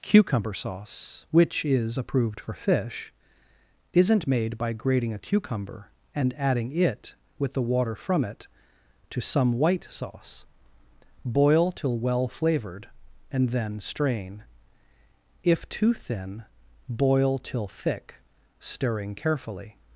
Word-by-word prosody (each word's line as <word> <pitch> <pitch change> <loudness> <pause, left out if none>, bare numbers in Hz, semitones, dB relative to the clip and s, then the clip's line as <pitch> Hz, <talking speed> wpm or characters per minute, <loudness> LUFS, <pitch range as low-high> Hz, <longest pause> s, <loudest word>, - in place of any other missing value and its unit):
Cucumber 135 - +6
sauce, 100 +4 -7
which 170 +1 +5
is 130 -4 +1
approved 120 -4 0
for - - -8
fish, - - -1 0.8
isn't 185 -3 +5
made 115 -3 0
by 115 0 -2
grating 120 0 0
a 105 - -7
cucumber, 110 - -3 0.2
and 130 -3 +1
adding 130 -4 0
it, 175 +2 0 0.2
with 140 -2 -1
the 135 - 0
water 125 -2 +1
from - - 0
it, - - -11 0.6
to - - -4
some 125 -4 +3
white 165 +9 +2
sauce; - - -9 0.8
boil 145 +8 +5
till 135 -8 -2
well 125 +2 0
flavored, 120 - -2 0.4
and 130 -2 +2
then 110 -4 -2
strain. 105 -4 -2 1.0
If 170 -1 +3
too 220 +2 +3
thin, 105 - -7 0.5
boil 135 +2 +3
till 120 -4 -4
thick, - - -5 0.4
stirring 105 -5 -2
carefully. 110 - -4
125 Hz, 120 wpm, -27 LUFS, 110-145 Hz, 1.0 s, Cucumber